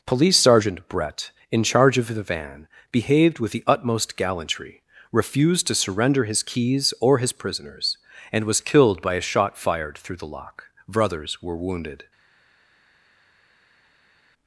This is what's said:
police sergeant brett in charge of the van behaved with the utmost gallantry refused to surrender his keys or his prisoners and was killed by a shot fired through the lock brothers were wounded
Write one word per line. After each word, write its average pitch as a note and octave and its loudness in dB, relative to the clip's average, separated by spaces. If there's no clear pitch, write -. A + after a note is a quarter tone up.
police D#3 2
sergeant G#2+ 4
brett - -6
in A2+ 2
charge B2 4
of A#2 -2
the G#2+ -6
van D2+ -8
behaved D#3 2
with A2 -4
the A#2 -8
utmost A#2+ 0
gallantry F#2 -6
refused D3 0
to A2 -4
surrender A#2+ 0
his G#2+ -2
keys C3 -2
or C3 4
his A#2+ -2
prisoners - -8
and A2 -2
was G#2+ -2
killed A#2 4
by F2+ -2
a F2+ -2
shot - 0
fired D#2+ -4
through - -12
the E2 -12
lock D2 -16
brothers F#2+ -2
were F2 -8
wounded E2+ -8